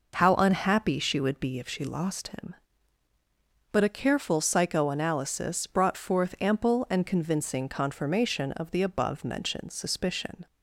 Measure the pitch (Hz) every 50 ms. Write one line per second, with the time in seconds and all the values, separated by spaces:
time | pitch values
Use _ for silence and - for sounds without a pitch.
0 | _ _ - - 175 185 185 - 190 196 190 - - 185 202 220 - - 143 147
1 | - - - 143 135 135 139 _ - 131 127 123 123 - - - 147 - 117 139
2 | 175 190 - - - - - - - - 175 _ _ _ _ _ _ _ _ _
3 | _ _ _ _ _ _ _ _ _ _ _ _ _ _ - 214 202 208 208 -
4 | - 269 285 277 - - 175 156 156 - - 185 180 170 - 160 147 143 143 147
5 | 156 165 160 139 135 - - - - - 175 - - - _ 185 185 185 - -
6 | - - 190 180 180 180 - _ - 196 214 208 - 233 233 247 262 - 190 185
7 | 175 - 202 175 156 165 160 151 151 - - 131 131 135 - - 139 139 - -
8 | 147 139 170 214 247 - - - 139 135 - - 165 160 - 180 190 190 - -
9 | 127 - - - - 120 - - - - - - - - - - - - - -
10 | - 185 - - - - - - 175 _ _ _